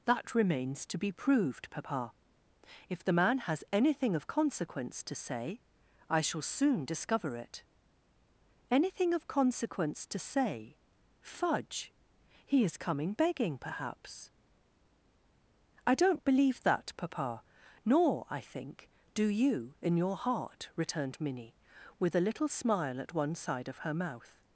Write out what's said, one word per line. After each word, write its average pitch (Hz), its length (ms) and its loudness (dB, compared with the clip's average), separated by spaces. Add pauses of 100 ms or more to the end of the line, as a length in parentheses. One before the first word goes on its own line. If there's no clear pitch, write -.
"That - 280 0
remains 143 540 2
to - 100 -4
be 202 140 -2
proved, 208 580 2
papa. 135 440 -6 (760)
If 180 140 -6
the 185 100 2
man 196 260 4
has 160 320 -4
anything 233 440 2
of 147 120 -2
consequence - 760 -2
to - 120 -8
say, 131 460 -8 (480)
I 160 120 4
shall 156 200 -2
soon 240 440 0
discover 160 500 -4
it." - 300 -12 (1040)
"Anything 339 420 2
of 339 140 -4
consequence 240 800 0
to - 100 -8
say? 151 600 -4 (420)
Fudge! - 720 -4 (520)
He 269 180 4
is - 180 0
coming 160 320 -2
begging, 226 460 0
perhaps" - 720 -10 (1600)
"I 262 80 6
don't 359 280 4
believe 269 380 4
that, - 360 0
papa. 131 460 -6 (420)
Nor, 254 440 4
I 135 120 -6
think, - 480 -12 (240)
do 214 140 2
you 208 540 0
in 170 160 2
your 180 200 0
heart," - 580 -4
returned 135 460 -4
Minnie, 127 340 -6 (440)
with 175 160 0
a 180 120 4
little 294 200 -2
smile 170 520 -2
at - 140 -10
one 156 220 0
side 127 320 -6
of 131 120 -12
her 156 140 -4
mouth. 156 500 -8 (120)